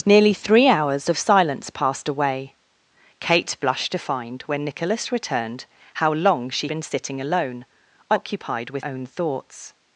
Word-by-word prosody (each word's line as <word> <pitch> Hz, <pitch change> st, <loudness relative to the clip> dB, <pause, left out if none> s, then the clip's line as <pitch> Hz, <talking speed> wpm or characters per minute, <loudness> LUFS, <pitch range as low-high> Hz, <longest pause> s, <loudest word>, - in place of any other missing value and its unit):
Nearly 210 Hz, +1 st, +8 dB
three 225 Hz, +7 st, +6 dB
hours 145 Hz, -, +3 dB
of 170 Hz, -, +2 dB
silence 185 Hz, -9 st, +3 dB
passed 135 Hz, +3 st, -2 dB
away. 135 Hz, -2 st, -2 dB, 0.6 s
Kate 170 Hz, 0 st, +2 dB
blushed 130 Hz, -2 st, 0 dB
to 180 Hz, -, -2 dB
find, 125 Hz, -3 st, -6 dB
when 145 Hz, -1 st, -3 dB
Nicholas 170 Hz, -, -3 dB
returned, 125 Hz, -, -4 dB, 0.3 s
how 155 Hz, -1 st, +2 dB
long 155 Hz, -5 st, +2 dB
she 145 Hz, +3 st, -2 dB
been 155 Hz, 0 st, -5 dB
sitting 135 Hz, -2 st, -5 dB
alone, 135 Hz, -5 st, -2 dB, 0.4 s
occupied 120 Hz, +3 st, -2 dB
with 140 Hz, 0 st, -7 dB
own 130 Hz, -3 st, -7 dB
thoughts. 140 Hz, -1 st, -6 dB
145 Hz, 145 wpm, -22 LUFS, 130-175 Hz, 0.6 s, Nearly